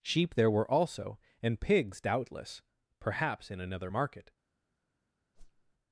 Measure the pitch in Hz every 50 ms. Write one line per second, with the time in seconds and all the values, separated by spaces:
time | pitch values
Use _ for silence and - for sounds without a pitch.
0 | _ - - 156 175 170 - - 110 113 107 107 110 - 131 151 175 156 - -
1 | - 104 107 - _ _ _ _ - 117 117 - - - 208 190 131 98 95 -
2 | - 98 104 127 151 - - - - - - - _ _ _ _ _ _ _ _
3 | - - 101 - 160 151 - - - - 101 92 92 92 92 92 92 92 92 117
4 | 143 - - 104 - - _ _ _ _ _ _ _ _ _ _ _ _ _ _
5 | _ _ _ _ _ _ _ - - - _ _ _ _ _ _ _ _